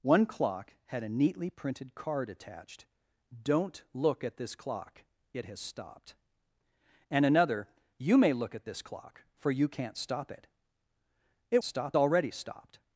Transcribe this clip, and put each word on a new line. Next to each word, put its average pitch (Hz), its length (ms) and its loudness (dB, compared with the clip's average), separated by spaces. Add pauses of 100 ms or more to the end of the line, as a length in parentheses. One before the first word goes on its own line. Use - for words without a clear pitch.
One 175 240 6
clock 101 480 -6 (140)
had 120 160 -6
a 107 60 -6
neatly 151 420 0
printed 131 440 -10
card 135 340 -6
attached, - 580 -16 (560)
"Don't 156 400 0 (100)
look 135 300 0
at 120 140 -8
this 120 180 -8
clock - 480 -10 (300)
it 120 120 -8
has 95 140 -14
stopped." - 560 -14 (960)
And 143 140 4
another, 139 440 4 (300)
"You 170 180 4
may 196 160 6
look 120 220 -4
at 110 100 -12
this - 160 -10
clock, - 440 -16 (120)
for - 140 -2
you 139 160 2
can't 135 300 -8
stop - 340 -6
it!" - 160 -16 (1040)
It 240 120 4
stop 135 340 -4
already 147 360 4
stopped. - 480 -14 (160)